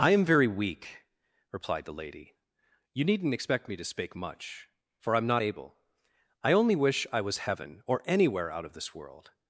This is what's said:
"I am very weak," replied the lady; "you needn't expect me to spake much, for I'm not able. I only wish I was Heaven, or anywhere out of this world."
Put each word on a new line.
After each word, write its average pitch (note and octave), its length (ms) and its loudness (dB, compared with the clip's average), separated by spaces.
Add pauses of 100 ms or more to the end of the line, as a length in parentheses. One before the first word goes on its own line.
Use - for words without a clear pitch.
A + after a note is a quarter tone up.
"I D3 80 6
am G3 160 6
very D#3 220 6
weak," G2+ 560 -4 (480)
replied D#2+ 340 -4
the D#2 80 -10
lady; D2+ 400 -12 (580)
"you C#3 140 -2
needn't F3+ 300 2
expect - 340 -2
me G#2 80 -6
to E2+ 80 -10
spake - 320 -8
much, - 540 -10 (280)
for - 160 -2
I'm A2+ 140 2
not A#2+ 160 2
able. F#2 340 -4 (680)
I C3+ 100 2
only G#3+ 240 4
wish C#3 380 2
I A2+ 80 2
was G2+ 160 -4
Heaven, E2+ 480 -6
or B2+ 180 0
anywhere A#2+ 460 2
out D#2+ 160 -6
of D2+ 80 -14
this - 200 -12
world." C#2+ 360 -16 (200)